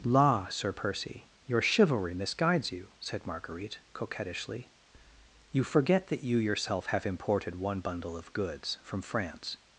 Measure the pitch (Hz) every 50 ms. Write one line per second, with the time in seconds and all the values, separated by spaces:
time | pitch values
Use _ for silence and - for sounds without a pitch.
0 | - 120 123 135 143 147 123 101 92 - - - - 101 92 - - 101 95 -
1 | - - - - - - _ _ _ - 120 113 - - - - 214 156 135 107
2 | 92 87 87 90 98 - - - 165 165 180 160 110 - 92 90 92 - - _
3 | - - - 101 - - - - - - 82 87 101 107 - - - _ _ -
4 | 117 - - - 107 90 87 - - - 110 120 123 - _ _ _ _ - -
5 | - - - - - - _ - - _ - 135 127 - - 156 135 175 185 185
6 | 185 - 151 127 - 123 120 117 110 104 104 - - - 104 92 - - - 98
7 | - 104 92 87 - - 104 98 - 90 87 90 92 101 101 95 90 95 87 87
8 | 85 87 85 82 82 - - 110 98 87 76 69 - - - - - - - 98
9 | 92 - - 117 95 80 - - - - - - _ _ _